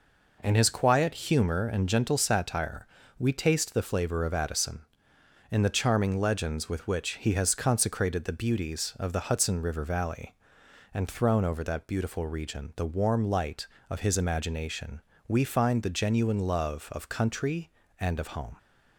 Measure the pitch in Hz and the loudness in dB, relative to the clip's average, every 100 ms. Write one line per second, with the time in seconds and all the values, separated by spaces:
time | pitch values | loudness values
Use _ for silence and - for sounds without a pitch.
0 | _ _ _ _ 101 107 110 - 127 131 | _ _ _ _ 2 4 4 4 6 6
1 | 165 - - 151 90 85 110 104 92 110 | 4 -2 2 4 4 2 0 0 2 2
2 | 123 147 - 104 - 85 80 - - - | 2 0 2 0 0 -4 -4 -8 -16 -20
3 | - - 127 135 160 156 - 117 - 92 | -20 -2 -2 2 2 2 0 -2 0 -2
4 | 87 85 82 82 76 - - 76 - _ | 0 0 0 0 -2 -2 -4 -8 -18 _
5 | _ _ _ _ _ 110 101 - 127 110 | _ _ _ _ _ 2 2 2 2 2
6 | 98 95 104 107 80 78 - 85 - 90 | 2 2 0 0 -2 -4 -4 -6 -2 -4
7 | - - 113 95 92 - 139 120 104 - | -4 -2 0 2 0 0 0 2 0 0
8 | 92 87 80 85 117 113 80 80 - - | -2 0 -4 -4 -2 -2 -2 -6 -8 -4
9 | 95 87 - 120 - 87 85 80 76 87 | -4 -4 -2 0 0 0 -2 -4 -2 -2
10 | 85 82 - _ _ _ - - - 101 | -2 -6 -14 _ _ _ -20 -20 -10 -4
11 | 92 - 117 110 90 80 80 80 - 98 | -4 0 2 4 2 0 -4 -4 -4 -4
12 | 87 - 80 80 76 - 71 - 82 90 | -2 -4 -4 -4 -6 -8 -10 -6 -4 0
13 | 104 117 104 98 76 - - - _ - | 2 2 2 0 -2 -8 -14 -16 _ -2
14 | 107 98 87 80 82 80 80 - - 76 | 0 2 2 0 -2 -4 -6 -8 -10 -12
15 | _ _ - 117 135 127 120 120 98 87 | _ _ -2 0 2 2 4 2 0 0
16 | 104 117 113 104 92 87 78 76 - - | 2 2 2 2 0 0 0 -4 -8 -12
17 | - - 113 - 135 165 160 _ _ _ | -10 0 0 0 -4 -4 -10 _ _ _
18 | 92 80 78 82 60 58 _ _ _ | -2 -2 -4 -8 -10 -14 _ _ _